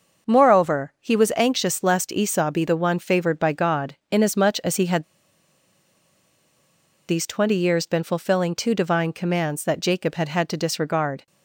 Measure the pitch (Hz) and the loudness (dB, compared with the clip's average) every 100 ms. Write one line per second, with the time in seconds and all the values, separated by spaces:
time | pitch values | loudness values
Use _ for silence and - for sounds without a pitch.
0 | _ _ - 240 269 196 170 143 139 _ | _ _ 2 6 8 6 4 -2 -4 _
1 | - 220 214 - 240 262 185 - 185 180 | -2 2 2 2 0 0 -2 0 0 0
2 | - - 208 - 151 147 160 165 175 175 | -2 -4 -2 0 -2 -2 0 0 0 -2
3 | - 180 170 156 160 151 170 151 139 - | 0 0 0 0 -2 0 -2 -2 -6 -12
4 | _ 208 214 196 196 208 - 180 180 175 | _ 2 2 2 2 0 -4 -2 0 -2
5 | - _ _ _ _ _ _ _ _ _ | -4 _ _ _ _ _ _ _ _ _
6 | _ _ _ _ _ _ _ _ _ _ | _ _ _ _ _ _ _ _ _ _
7 | - 165 - - 214 196 175 170 - 165 | -4 -4 -4 -2 0 2 2 0 0 -4
8 | 165 170 - 185 175 170 233 208 175 170 | -2 -6 0 0 0 -2 -2 0 0 0
9 | 165 - 175 175 160 147 - 151 - 180 | -2 -4 -2 -2 -2 -4 -4 -2 -2 -2
10 | 160 - 156 170 170 160 165 - 151 160 | -2 -4 -4 -2 -4 -4 -4 -4 -2 -2
11 | 147 135 _ _ | -4 -6 _ _